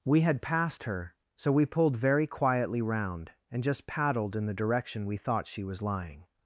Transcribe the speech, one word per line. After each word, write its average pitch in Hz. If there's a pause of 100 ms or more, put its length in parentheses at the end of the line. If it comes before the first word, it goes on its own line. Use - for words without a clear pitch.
"We 147
had 160
passed 165
her, 90 (200)
so -
we 143
pulled 160
very 135
quietly 123
round 101 (180)
and 123
just 135
paddled 120
in 107
the 104
direction 110
we 101
thought 113
she -
was 95
lying. 87 (200)